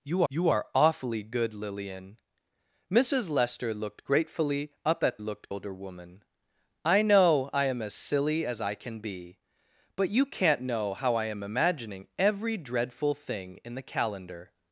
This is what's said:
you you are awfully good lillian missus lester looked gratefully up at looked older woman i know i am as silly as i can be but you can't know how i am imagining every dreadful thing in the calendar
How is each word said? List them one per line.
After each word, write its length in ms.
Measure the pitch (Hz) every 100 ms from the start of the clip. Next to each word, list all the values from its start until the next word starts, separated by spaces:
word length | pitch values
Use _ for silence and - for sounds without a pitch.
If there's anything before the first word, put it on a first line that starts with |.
you 200 | 143 180 156
you 200 | 139 180
are 180 | 113 -
awfully 480 | 131 156 160 127 113
good 320 | 107 120 113
lillian 640 | 107 104 101 98 95 95 107 _ _ _ _ _ _ _
missus 400 | 208 269 269 185
lester 460 | 143 120 - 117 107
looked 300 | 104 -
gratefully 680 | - 139 160 - 147 143 147 _ 151
up 180 | 165
at 160 | 139 -
looked 300 | 107 104 -
older 260 | 101 98
woman 480 | 95 98 90 87 92 _ _ _ _ _ _ 160
i 160 | 196
know 480 | 214 202 180 147 135
i 140 | 139 139
am 160 | 127
as 140 | 107 -
silly 500 | - 143 147 156 127
as 160 | 113
i 140 | 104 107
can 240 | 123 113
be 400 | 104 92 87 - _ _ _ _ _ -
but 140 | 196
you 160 | 214 269
can't 360 | - 180 143
know 320 | 127 117 104
how 220 | 95 131 117
i 100 | 110
am 160 | 104
imagining 640 | 101 113 165 156 113 95 98 -
every 360 | 196 202 226 220
dreadful 600 | 127 123 123 - 147 143
thing 440 | - 107 92 95
in 100 | 117
the 80 | 123
calendar 720 | - 151 113 101 90 87 90 _ _